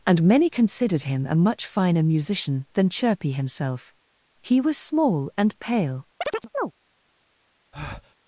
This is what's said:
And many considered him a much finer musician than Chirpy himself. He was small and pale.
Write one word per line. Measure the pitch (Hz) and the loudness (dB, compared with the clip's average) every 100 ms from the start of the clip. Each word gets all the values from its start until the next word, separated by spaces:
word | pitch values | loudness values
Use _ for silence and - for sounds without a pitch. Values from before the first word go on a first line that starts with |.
And | - 175 | 4 4
many | 170 254 330 | 6 6 4
considered | - 220 - 240 160 | 2 0 2 0 0
him | 139 135 135 | -2 -4 0
a | |
much | 160 190 233 | 2 2 0
finer | - - 185 170 | -6 0 2 2
musician | 160 156 147 196 - 135 135 | 2 0 0 -4 -2 -6 -4
than | - 190 | 0 0
Chirpy | - 240 202 147 | 0 -2 -2 -4
himself. | 135 131 - 139 127 - _ _ _ _ _ | -4 -4 -4 -4 -6 -12 _ _ _ _ _
He | - 254 | 0 2
was | 277 | 2
small | 294 - 311 302 156 135 - | -2 -2 0 2 0 -4 -2
and | 208 - | -2 -2
pale. | - 233 151 131 - _ 587 453 - 571 311 _ _ _ _ _ _ _ _ _ _ - - - _ _ | -4 -2 -2 -4 -12 _ -8 -8 -8 -8 -8 _ _ _ _ _ _ _ _ _ _ -14 -14 -14 _ _